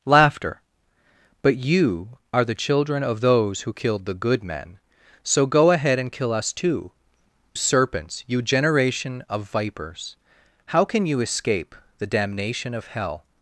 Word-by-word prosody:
(Laughter). 145 Hz, +1 st, +5 dB, 0.8 s
But 135 Hz, -3 st, +4 dB
you 125 Hz, -, 0 dB, 0.2 s
are 125 Hz, +1 st, +4 dB
the 115 Hz, -2 st, -4 dB
children 145 Hz, 0 st, 0 dB
of 115 Hz, -4 st, -3 dB
those 115 Hz, -6 st, +3 dB
who 115 Hz, -, -7 dB
killed 105 Hz, -4 st, -3 dB
the 100 Hz, -, -4 dB
good 115 Hz, +5 st, 0 dB
men; 85 Hz, +2 st, -11 dB, 0.4 s
so 140 Hz, -, +3 dB
go 150 Hz, +5 st, +6 dB
ahead 145 Hz, -7 st, +3 dB
and 125 Hz, -1 st, -5 dB
kill 125 Hz, -3 st, -3 dB
us 110 Hz, -1 st, -1 dB
too! 170 Hz, -, -3 dB, 0.6 s
Serpents, 105 Hz, -11 st, 0 dB
you 125 Hz, 0 st, -2 dB
generation 130 Hz, -1 st, +1 dB
of 105 Hz, 0 st, -6 dB
vipers, 100 Hz, -6 st, -7 dB, 0.5 s
how 165 Hz, -, +3 dB
can 210 Hz, -1 st, -1 dB
you 145 Hz, -5 st, -1 dB
escape 115 Hz, -, -2 dB, 0.2 s
the 105 Hz, -, -5 dB
damnation 105 Hz, +3 st, -3 dB
of 110 Hz, -3 st, -8 dB
hell? -, -, -7 dB
125 Hz, 150 wpm, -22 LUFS, 105-140 Hz, 0.8 s, go